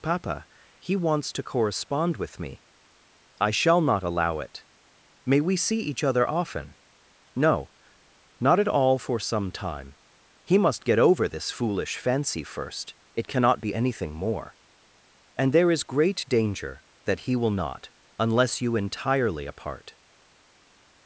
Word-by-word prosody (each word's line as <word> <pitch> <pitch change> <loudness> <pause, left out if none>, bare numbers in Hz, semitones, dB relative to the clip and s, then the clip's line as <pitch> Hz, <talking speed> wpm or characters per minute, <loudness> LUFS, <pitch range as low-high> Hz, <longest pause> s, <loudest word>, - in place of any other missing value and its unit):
"Papa, 170 +3 -3 0.3
he 185 - -2
wants 155 -7 0
to - - -5
correspond 140 - -1
with - - -8
me." - - -10 0.8
"I 105 - +3
shall 165 +10 +5
not 125 - +2
allow 85 -2 0
it." - - -11 0.6
"May 135 +3 +4
we 185 +5 +1
see 185 +6 +1
each 150 - -4
other 125 -3 +3
often?" 170 +2 -4 0.6
"No; - - +2 0.7
not 140 +10 +5
at 205 - +3
all 130 -7 +4
for 120 -2 -3
some 105 -3 -2
time. 75 -7 -9 0.5
He 190 - +5
must 180 -5 +2
get - - +4
over 180 - +6
this - - -5
foolish 105 -6 -3
fancy 125 - -1
first, - - -9 0.2
it 115 - -4
cannot 125 -2 +3
be 105 -3 -4
anything 115 -9 -2
more; 95 +7 -5 0.8
and 135 -1 +2
there 170 +1 +6
is 160 - +2
great 160 +8 +1
danger 110 -5 -1 0.2
that - - -1
he 125 - -1
will 115 -4 +1
not 95 - -6 0.3
unless 115 +3 +2
you 120 -1 0
entirely 110 - -1
apart." 75 - -12
125 Hz, 145 wpm, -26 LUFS, 105-155 Hz, 0.8 s, over